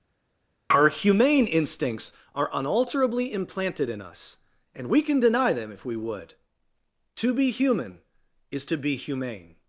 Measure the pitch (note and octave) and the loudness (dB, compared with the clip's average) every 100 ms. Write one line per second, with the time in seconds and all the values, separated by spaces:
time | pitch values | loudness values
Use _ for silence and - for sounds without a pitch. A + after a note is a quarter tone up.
0 | _ _ _ _ _ _ _ C#3+ D3+ - | _ _ _ _ _ _ _ 4 4 4
1 | G3+ G3 C4+ D4 G#3 D#3+ D3+ - C3+ A2 | 2 4 4 4 4 2 0 -2 -2 -4
2 | - - _ C#3 C#3+ C#3+ C3+ G3+ B3 C#4 | -8 -10 _ -4 -4 -2 0 0 0 0
3 | C4 A#3+ B3 G3+ F#3 F#3+ F#3+ - B2+ G#2 | 0 0 -4 -4 -6 -4 -4 -2 -4 -4
4 | F#2 - - - _ _ _ - C3 B3+ | -10 -10 -10 -12 _ _ _ -12 0 0
5 | D4+ C#4 A#3 A#3 B3 C3 G#2+ G2+ B2+ A2+ | 2 2 4 4 2 0 -4 -10 -6 -4
6 | A2+ G2+ E2 - _ _ _ _ _ _ | -4 -6 -10 -20 _ _ _ _ _ _
7 | _ - A#3+ B3 C4+ A#3 C4+ G#3 G#2+ F2+ | _ -2 0 2 0 2 2 2 -2 -12
8 | _ _ _ _ _ C#3 - D#3+ C#3+ C#3 | _ _ _ _ _ -6 -2 -2 -2 -4
9 | - C3 B2+ G#2 F2 - | -4 -4 -4 -8 -14 -20